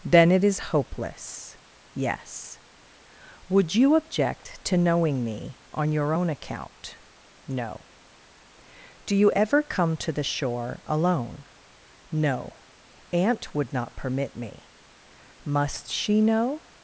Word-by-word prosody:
"Then 170 0 +8
it 185 +1 +5
is 205 -2 +4
hopeless." 145 -6 -5 0.4
"Yes." - - -5 0.9
"Would 195 -2 +3
you 270 +6 +7
object 320 +9 -2
to 180 - +2
knowing 170 -6 +3
me 115 +3 -7
on 155 0 0
your 150 0 +1
own 170 +1 +1
account?" 145 - -9 0.5
"No." 125 -4 -6 1.2
"Do 200 - 0
you 205 +1 +6
ever 215 +9 +4
come 170 - 0
to 160 - -3
the 150 0 -3
shore 120 -3 -3
alone?" 155 -5 -1 0.7
"No. 150 -5 -1 0.5
Aunt 195 +7 0
would 145 -3 -2
not 120 -2 -4
permit 135 0 -4
me." 120 -2 -12 0.7
"Must 145 -1 -2
she 210 +1 +2
know?" 230 +7 +2
160 Hz, 120 wpm, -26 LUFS, 140-200 Hz, 1.2 s, Then